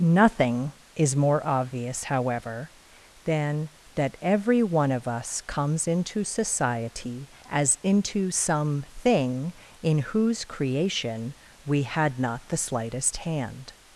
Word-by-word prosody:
Nothing 165 - +5 0.2
is 150 -4 +3
more 145 +1 +3
obvious, 130 -1 -2
however, 120 -4 -3 0.5
than 150 -1 -1 0.3
that 140 -3 -1
every 215 +6 +4
one 155 -9 +2
of 125 -1 -3
us 120 +1 -3
comes 150 +3 -1
into 180 +5 0
society 125 - -2 0.2
as 145 -2 +4
into 195 -1 +2
some 150 -5 +1 0.2
thing 160 - +2 0.3
in 160 -1 +2
whose 220 - 0
creation 130 - -2 0.3
we 145 0 +2
had 140 0 0
not 125 -1 -3
the 165 - -2
slightest 125 0 0
hand. 130 -5 -6
145 Hz, 115 wpm, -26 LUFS, 125-170 Hz, 0.5 s, Nothing